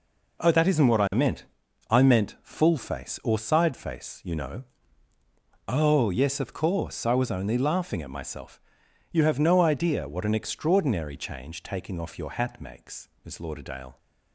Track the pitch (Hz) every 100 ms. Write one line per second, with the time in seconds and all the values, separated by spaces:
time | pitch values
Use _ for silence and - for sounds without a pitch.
0 | _ _ _ _ 170 160 165 156 131 113
1 | 101 113 139 - - _ _ _ _ 120
2 | 135 120 104 - - - 165 151 - 65
3 | - - 123 110 - 156 170 131 - 64
4 | - - 92 80 67 87 - _ _ _
5 | _ _ _ _ _ _ - 131 151 151
6 | 113 92 139 - 135 - 160 190 82 -
7 | 117 127 127 92 98 120 139 180 175 92
8 | 69 69 65 73 65 - _ _ _ _
9 | _ 165 156 131 156 180 165 139 170 113
10 | 71 78 107 107 - - 156 196 156 95
11 | 76 71 - 65 69 85 - 95 - 90
12 | 82 - 76 - 120 - 58 62 - -
13 | - _ - - 82 71 71 65 65 -
14 | _ _ _